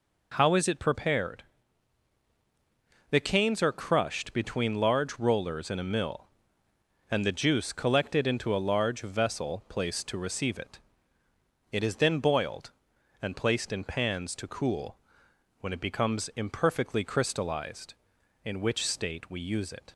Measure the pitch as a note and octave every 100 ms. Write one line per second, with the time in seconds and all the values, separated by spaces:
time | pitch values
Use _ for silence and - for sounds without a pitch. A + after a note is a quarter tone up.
0 | _ _ _ - D3+ F#3 F3 D#3 - C3
1 | E3 C#3 F2 - - _ _ _ _ _
2 | _ _ _ _ _ _ _ _ _ _
3 | _ D3 - G3 G#3+ A3 E3 - - D#3+
4 | D#2+ - - A#2+ A2 - A2+ G#2+ G#2+ B2+
5 | C#3+ - A#2 A2 F2 D#2 - F#2 F#2 A2
6 | E2+ - - _ _ _ _ _ _ _
7 | _ G#2+ G2+ F#2 D3 C#3 - - B2+ C3+
8 | C#3+ D#3 C3 B2 A#2 G2+ G2 G2+ G#2+ A#2+
9 | G#2+ G2 A2+ - D2+ F#2+ - - F2 -
10 | - F#2+ F2+ - C3+ F2 - - _ _
11 | _ _ _ _ _ _ _ G#2 A2 F#2
12 | D#3 D#3+ D3 C#3+ E2 G1+ - _ _ _
13 | _ _ G2+ F2+ A#2 A#2 - G2+ - -
14 | A#2+ F#2+ F2 - G2 - C3+ E2+ B1+ -
15 | _ _ _ _ _ _ F#2+ F2+ G2 -
16 | A2+ A2 - - G#2 - E3 - B2 A2+
17 | F#2+ C#3 B2+ - F2 D#2 - - - -
18 | _ _ _ _ A2 G2 G#2+ - - -
19 | F2 E2 - F2+ F2 G#2+ F#2+ - -